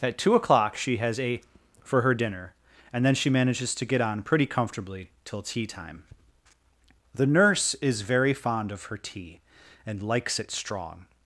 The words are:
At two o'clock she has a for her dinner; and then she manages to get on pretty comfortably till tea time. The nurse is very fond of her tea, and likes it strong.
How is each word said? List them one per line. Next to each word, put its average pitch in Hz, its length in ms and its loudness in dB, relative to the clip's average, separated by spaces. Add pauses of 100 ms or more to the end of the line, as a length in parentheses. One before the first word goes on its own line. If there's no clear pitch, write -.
At 123 160 -2
two 202 160 4
o'clock 127 420 4
she 123 220 -2
has 113 220 -2
a 123 240 -4 (360)
for - 220 2
her 127 140 4
dinner; 98 380 -4 (380)
and 123 140 0
then 135 80 6
she 139 160 2
manages 127 460 2
to 127 100 -4
get 127 160 2
on 107 220 -2
pretty 151 240 2
comfortably 95 640 -4 (160)
till 101 180 -8
tea 113 240 -4
time. 82 360 -14 (1080)
The 135 140 2
nurse 185 540 4
is 123 200 -2
very 127 320 2
fond 113 380 -4
of 101 140 -12
her 107 120 -10
tea, 87 440 -14 (440)
and 107 160 -6
likes 117 380 -2
it 110 100 -8
strong. 87 560 -8 (200)